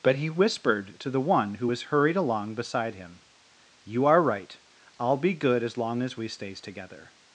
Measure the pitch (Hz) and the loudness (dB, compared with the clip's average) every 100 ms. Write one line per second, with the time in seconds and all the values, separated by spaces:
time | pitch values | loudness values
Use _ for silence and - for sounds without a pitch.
0 | 131 139 156 160 214 - 139 104 101 - | 2 2 -2 2 2 2 0 0 -2 -10
1 | 139 131 143 170 104 101 120 120 - 151 | -4 -2 2 2 2 -2 -2 -2 0 2
2 | 147 180 151 113 104 110 117 127 113 98 | 2 2 0 -2 -4 -8 -4 -4 -4 -8
3 | 87 90 _ _ _ _ _ _ - 117 | -18 -20 _ _ _ _ _ _ -6 2
4 | 143 165 147 101 - - _ _ - - | 6 6 4 -2 -8 -20 _ _ -20 -4
5 | 123 139 175 165 143 123 117 120 113 120 | 0 2 2 2 2 2 0 -4 -4 -2
6 | 127 - 113 - 98 95 - 95 92 73 | -4 -6 -10 -8 -12 -12 -14 -14 -16 -18
7 | 113 _ _ | -20 _ _